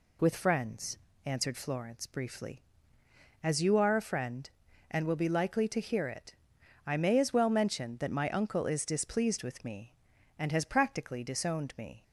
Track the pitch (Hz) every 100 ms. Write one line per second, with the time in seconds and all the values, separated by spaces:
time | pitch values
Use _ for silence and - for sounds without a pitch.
0 | _ _ 165 - 185 156 113 110 - -
1 | - _ 143 131 135 123 - 127 117 117
2 | - - 123 - 113 - _ _ _ _
3 | _ - - _ 160 151 180 208 208 220
4 | - 151 123 123 139 _ _ - _ 160
5 | 156 160 165 170 190 226 220 226 202 220
6 | 139 113 - _ _ _ - - - 151
7 | 170 247 277 240 226 220 208 - 120 120
8 | 143 143 147 - 214 180 - 151 - 156
9 | - 226 233 - 127 - 120 101 117 _
10 | _ _ _ - 151 160 147 262 269 -
11 | - 123 120 131 175 160 139 - 104 110
12 | _